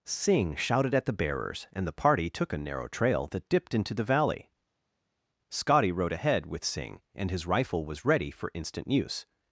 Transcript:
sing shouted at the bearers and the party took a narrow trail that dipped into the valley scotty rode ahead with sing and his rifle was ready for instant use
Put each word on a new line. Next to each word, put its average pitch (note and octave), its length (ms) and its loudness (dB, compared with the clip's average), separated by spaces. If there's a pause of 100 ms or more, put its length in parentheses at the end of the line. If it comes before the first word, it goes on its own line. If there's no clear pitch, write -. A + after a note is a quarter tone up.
sing A#2 520 2
shouted C3 400 2
at C3 100 2
the B2+ 80 -2
bearers C#2 600 -4
and F#2+ 120 -2
the D#2 80 -2
party G2 360 2
took - 260 -4
a D#2+ 40 -4
narrow C#2 300 -6
trail E2 400 2
that - 220 -6
dipped - 240 0
into A2 200 0
the G#2+ 100 -2
valley C3 460 0 (1000)
scotty C#3 420 4
rode F2 220 0
ahead F#2 340 0
with D#2+ 160 -6
sing A1+ 380 -6 (120)
and F#2+ 160 -4
his F2 160 -2
rifle F2 400 2
was D#2 200 -10
ready A#2 260 2
for - 240 -8
instant - 320 -8
use - 380 -2 (260)